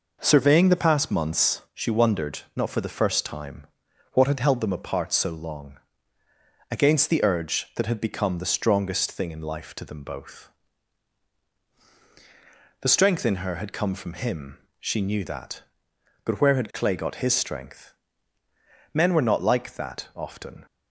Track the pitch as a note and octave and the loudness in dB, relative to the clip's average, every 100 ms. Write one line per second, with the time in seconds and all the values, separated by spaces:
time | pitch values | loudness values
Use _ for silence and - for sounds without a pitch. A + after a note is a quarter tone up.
0 | _ _ - C#3+ C3 D#3 F#3 F3+ E3 D3+ | _ _ 4 6 8 6 6 4 4 2
1 | - F#2+ D#2 E2 - - _ - - A2 | 2 0 0 0 -2 -2 _ -6 -2 4
2 | A#2 F#2 D2+ - - - F#2+ - F#2 - | 4 4 -2 -6 -10 -4 -2 -2 -4 0
3 | G#2 - - D2+ C#2+ D2 - _ _ _ | 0 0 -4 -8 -8 -12 -18 _ _ _
4 | _ - B2+ C#3+ C3+ B2 G#2+ F2+ - F#2 | _ 2 4 4 2 2 0 -2 -2 -4
5 | E2+ - F2+ E2 E2 D2+ C#2+ C2+ _ _ | -2 -2 -4 -6 -8 -8 -12 -18 _ _
6 | _ _ _ _ _ _ _ A2+ C#3+ D#3 | _ _ _ _ _ _ _ 2 4 4
7 | - D#3 G#2 F2 E2 - - - A2 A2+ | 2 4 4 2 -2 -6 -6 -6 -2 -2
8 | A2+ - G2+ F2 F2+ - A2+ G2+ F#2+ F#2 | -4 -2 -2 -2 -4 0 2 2 0 -4
9 | - - F2 D#2 D#2 D#2 - - E2 D#2 | -4 -4 -6 -6 -6 -8 -10 -14 -12 -12
10 | C#2+ C#2 C#2 - - _ _ _ _ _ | -8 -10 -10 -20 -20 _ _ _ _ _
11 | _ _ _ _ _ _ _ _ _ _ | _ _ _ _ _ _ _ _ _ _
12 | _ - - - _ _ _ _ - - | _ -20 -20 -20 _ _ _ _ 0 4
13 | G3 F3 A#2+ F#2+ F#2 E2+ G2+ - G#2 F#2 | 4 2 0 -2 -4 -4 -6 -4 -2 -2
14 | F2 D#2+ B2 E2+ C#2 C#2+ _ _ - A2+ | -6 -6 -4 -4 -8 -16 _ _ -6 -2
15 | G2 G#2 E2 C#2+ - - _ _ _ _ | -2 -2 -4 -8 -10 -16 _ _ _ _
16 | _ _ - G2+ C#3+ C3+ A2+ - A2 F2+ | _ _ -6 2 4 4 -2 -2 0 0
17 | E2 - B2+ - - C2+ C#2 - - _ | -4 -2 0 0 -2 -8 -10 -18 -20 _
18 | _ _ _ _ _ _ _ _ _ D3+ | _ _ _ _ _ _ _ _ _ 0
19 | F3+ E3+ A#2+ G2+ F#2+ B2 - - C2+ - | 2 2 2 2 4 2 0 -10 -8 -10
20 | - - D#2 - C#2 - - _ _ | -14 -10 -10 -10 -16 -16 -20 _ _